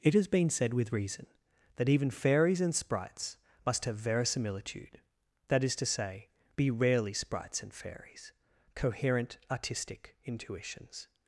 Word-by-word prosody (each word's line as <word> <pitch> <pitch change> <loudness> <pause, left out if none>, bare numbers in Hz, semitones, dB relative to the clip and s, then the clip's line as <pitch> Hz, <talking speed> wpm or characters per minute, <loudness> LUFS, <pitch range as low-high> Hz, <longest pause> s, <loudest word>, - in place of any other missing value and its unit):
It 155 - +6
has 210 -3 +6
been 180 -4 +4
said 125 -5 +1
with 120 -2 0
reason 100 -3 -3 0.5
that 120 +2 0
even 140 -1 +5
fairies 155 +8 +4
and 175 -2 +2
sprites - - -3 0.3
must - - +1
have 120 -3 -3
verisimilitude, 115 -2 -2 0.5
that 135 -1 +4
is 130 -1 +2
to 135 - -2
say, 100 0 -2 0.3
be 140 -2 +3
rarely 120 -4 +3
sprites - - -3
and - - -14
fairies, 435 -2 -14 0.4
coherent 125 -4 0
artistic - - -5
intuitions. 115 -2 -9
125 Hz, 140 wpm, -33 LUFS, 115-145 Hz, 0.5 s, It